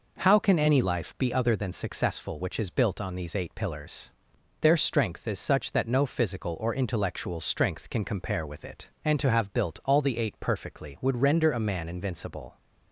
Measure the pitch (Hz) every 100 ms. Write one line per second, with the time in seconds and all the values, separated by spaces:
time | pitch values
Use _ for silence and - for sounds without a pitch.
0 | _ - 185 208 - 170 151 143 92 87
1 | - - 127 127 120 107 98 - 107 -
2 | 110 - - 78 90 - 98 - 113 -
3 | 98 90 87 101 87 - 98 76 76 -
4 | - _ _ _ _ _ 156 165 - 151
5 | 104 82 - 101 - 135 - 123 107 127
6 | 143 - 110 - 90 82 113 127 123 110
7 | 98 - - 85 - - 92 80 - 113
8 | 101 98 - 98 78 73 - - - _
9 | 156 151 135 117 104 123 90 - - 143
10 | 139 110 113 _ - 107 - - 76 69
11 | 131 123 139 160 156 127 107 92 82 90
12 | 95 87 90 78 64 _ _ _ _